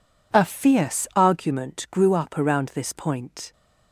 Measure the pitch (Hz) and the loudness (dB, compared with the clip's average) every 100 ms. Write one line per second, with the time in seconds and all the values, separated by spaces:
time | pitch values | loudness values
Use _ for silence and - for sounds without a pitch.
0 | _ _ _ 214 190 - 277 262 143 - | _ _ _ 2 2 2 2 4 0 -4
1 | - - 185 175 165 135 131 - - 185 | -4 2 2 2 -2 -4 -8 -12 -8 0
2 | 190 180 147 - 147 143 135 - 127 - | 2 2 -2 -2 0 0 -2 -8 -10 -8
3 | 165 131 123 - - _ _ _ _ | -6 -6 -10 -16 -18 _ _ _ _